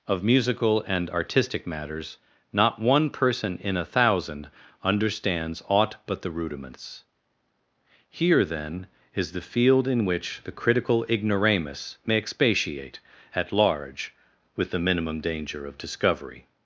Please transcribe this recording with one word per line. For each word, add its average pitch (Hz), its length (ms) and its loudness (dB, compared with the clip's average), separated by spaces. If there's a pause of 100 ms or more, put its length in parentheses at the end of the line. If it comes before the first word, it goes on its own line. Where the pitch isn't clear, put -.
Of 95 160 0
musical 113 640 2
and 90 220 0
artistic 87 580 0
matters 78 500 -8 (340)
not 107 300 2
one 143 280 4
person 120 500 0
in 95 180 -2
a 85 80 -2
thousand 90 640 2 (340)
understands 95 880 0
aught 104 360 4
but 98 160 -4
the 90 100 -6
rudiments: 73 720 -8 (1040)
here, 160 340 4
then, 80 440 -4 (280)
is 85 160 -2
the 90 100 -6
field 127 460 2
in 123 180 2
which 90 380 -4
the - 80 -10
critical 117 580 0
ignoramus 101 960 0
may 110 120 2
expatiate 90 840 -2 (360)
at 90 160 -2
large 76 640 0 (420)
with 92 160 -2
the 90 80 -2
minimum 82 420 0
danger 78 440 -6
of 69 120 -12
discovery. 76 680 -2 (200)